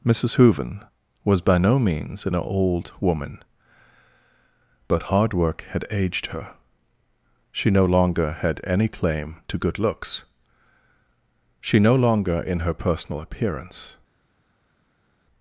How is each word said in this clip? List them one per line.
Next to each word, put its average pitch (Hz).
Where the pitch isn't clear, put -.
Missus 117
Hooven 95
was 98
by 90
no 101
means 90
an 92
old 92
woman, 78
but 85
hard 104
work 85
had 85
aged 98
her. -
She -
no 98
longer 87
had 80
any 98
claim 78
to -
good 85
looks. -
She -
no 110
longer 107
in 87
her 82
personal 78
appearance. -